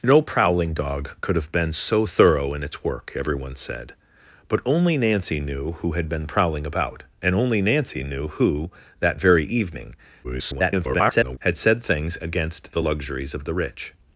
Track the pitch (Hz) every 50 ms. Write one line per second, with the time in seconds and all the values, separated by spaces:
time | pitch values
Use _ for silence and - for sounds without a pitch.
0 | - 120 139 156 147 - - 123 107 90 87 87 85 82 78 71 73 69 71 71
1 | 71 - - - - - 90 85 76 - - 87 82 80 80 - - - 110 107
2 | 113 104 - - 101 87 78 71 69 69 73 73 73 76 - - - - 65 60
3 | - - - 71 67 78 73 69 65 65 65 - - - 58 58 58 60 - _
4 | _ _ _ _ - - - _ _ _ - - - 123 147 170 175 175 165 139
5 | 120 110 107 101 92 - 85 73 73 73 69 67 69 78 85 - - 85 80 85
6 | 80 78 80 78 78 76 - 104 92 85 78 73 73 76 76 90 71 55 - -
7 | - _ _ _ - 92 90 98 123 127 117 104 95 104 127 151 131 - - 71
8 | 67 69 69 67 73 76 - - 131 95 76 73 80 85 - - - - _ _
9 | - 85 73 73 87 92 90 82 73 - 117 123 104 85 80 62 55 53 - _
10 | - - - - - - 64 65 - - 69 67 90 87 95 95 85 - - 87
11 | 92 - - 117 113 - - - - 92 85 - - 113 113 87 - - 95 73
12 | 76 82 85 - 85 87 82 90 80 80 80 - - - - 85 78 76 76 76
13 | 69 67 69 65 69 67 - 69 71 82 82 90 82 67 - - - - _ _
14 | _ _ _